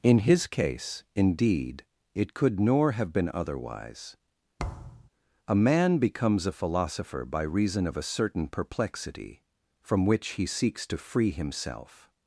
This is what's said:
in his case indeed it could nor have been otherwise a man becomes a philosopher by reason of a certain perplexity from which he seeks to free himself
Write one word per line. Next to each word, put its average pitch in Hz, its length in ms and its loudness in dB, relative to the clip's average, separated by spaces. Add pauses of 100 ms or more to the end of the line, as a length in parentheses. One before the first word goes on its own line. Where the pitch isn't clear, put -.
in 123 160 8
his 165 280 4
case - 560 -4 (120)
indeed 90 720 2 (300)
it 104 180 -2
could 117 260 0
nor 135 340 4
have 104 200 -4
been 87 220 0
otherwise 60 800 -8 (1300)
a 110 60 0
man 160 460 4
becomes 104 480 0
a 92 40 -2
philosopher 82 720 -4
by 71 180 -4
reason 92 440 0
of 76 100 -4
a 76 60 -4
certain 87 460 -4
perplexity - 960 -8 (380)
from 98 220 0
which 107 260 2
he 95 160 -4
seeks - 420 -2
to 82 100 -6
free 113 320 0
himself 71 800 -10 (160)